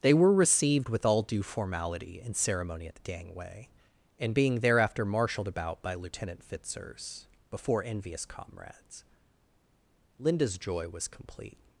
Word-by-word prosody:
They 135 +2 +8
were 180 +6 +8
received 145 -8 +6
with 115 0 -2
all 110 0 +5
due 105 -1 -3
formality 90 -3 -6
and 120 -4 -10
ceremony 85 -5 -1
at 80 - -16
the - - -24
gangway, 90 0 -12 0.5
and 110 -1 -3
being 135 -3 +4
thereafter 115 -1 +4
marshalled 105 0 0
about 80 -4 -6
by 95 - -5
Lieutenant 90 -1 -10
Fitzurse, - - -10 0.2
before - - -1
envious 100 -8 -7
comrades, - - -17 1.1
Linda's 150 - +1
joy 85 -3 -5
was 85 0 -5
complete. - - -17
105 Hz, 135 wpm, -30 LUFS, 90-120 Hz, 1.1 s, They